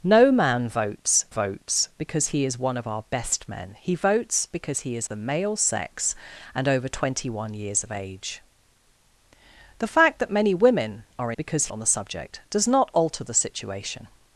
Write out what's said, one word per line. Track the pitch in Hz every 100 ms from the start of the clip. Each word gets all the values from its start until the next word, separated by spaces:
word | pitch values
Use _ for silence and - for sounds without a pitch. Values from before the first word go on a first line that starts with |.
No | 175 220 269
man | 254 147 123 120
votes | 117 107 - - - -
votes | - 101 98 - - - -
because | 156 156 139
he | 147 135
is | 127
one | 127 123
of | 113
our | 110 -
best | 127 120 - -
men. | 101 92 101
He | -
votes | 175 196 220 - - -
because | 170 - 139
he | 135 117
is | -
the | 104
male | 113 151 202 214
sex, | - 107 82 - - - - - -
and | 131 135
over | 131 131
twenty | - 135 127 131
one | 107 110
years | 107 101 101
of | 110
age. | 104 98 95 - - _ _ _ _ _ _ _ _ _ - - - - -
The | 226
fact | 320 320 -
that | 247
many | 202 214
women | 180 240 208 110 107 - -
are | 120 117
because | 156 156 -
on | 107
the | 110
subject | - - - - - _
does | 208 220
not | 269 -
alter | 170 160 -
the | -
situation. | 113 - - 98 98 101 - 107 - _